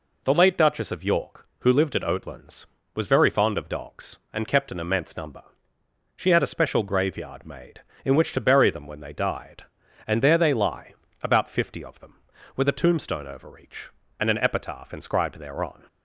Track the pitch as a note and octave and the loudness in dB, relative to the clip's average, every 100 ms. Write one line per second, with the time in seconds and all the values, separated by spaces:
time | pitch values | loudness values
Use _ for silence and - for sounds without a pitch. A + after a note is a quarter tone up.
0 | _ _ - D3 F#3 F3+ D#3 - G#2+ E2 | _ _ 0 4 4 4 2 2 -6 -4
1 | F#2+ F#2 - - _ _ B2 B2+ D3+ G#2+ | 0 0 -2 -18 _ _ 4 4 2 0
2 | F2 F#2 E2+ C2 - - - _ _ - | -2 -2 -4 -12 -14 -16 -16 _ _ -8
3 | G#2 C#3 C#3 - G#2+ F#2+ D#2+ D2 B1+ - | 2 4 4 4 2 0 -4 -8 -8 -16
4 | - - _ A2+ A2 C#3 - F2+ E2+ F#2 | -16 -18 _ -8 0 -2 -2 -8 -2 -2
5 | D#2+ - D#2 C2+ _ _ _ _ _ _ | -4 -10 -10 -14 _ _ _ _ _ _
6 | _ _ F#3 E3+ D3 - D#3 B2 G2+ F#2+ | _ _ 2 4 2 0 0 0 0 0
7 | F#2+ - C#2+ - D#2 C#2 C#2 - _ _ | 0 -4 -12 -14 -14 -16 -16 -20 _ _
8 | - C#3 D#3+ C3+ A2+ C#3 A2+ D#2 D2 D2 | 0 2 2 0 2 4 4 0 -12 -12
9 | D2 D2+ G2 C#2 C2+ - - _ _ _ | -12 -4 -4 -4 -12 -20 -20 _ _ _
10 | - A2 C3+ E3 D#3+ B2 G2 A#1+ - _ | -2 2 4 4 2 2 0 -2 -16 _
11 | _ _ - A2+ - - A2+ - C2 - | _ _ 2 2 2 -4 -4 -8 -12 -16
12 | - _ _ _ - - C3+ C3+ E3+ E3+ | -20 _ _ _ -12 -2 -2 2 2 2
13 | - D#2+ C#2 C#2 D#2 - - - - _ | -2 -8 -6 -12 -14 -20 -18 -16 -18 _
14 | _ _ A2 G#2+ B2 F#2+ - C2 C2 D#2 | _ _ -2 0 0 -2 -6 -12 -12 -14
15 | - F#2+ E2 D2 D2 C#2+ E2+ - _ _ | -2 -2 -2 -6 -10 -6 -6 -8 _ _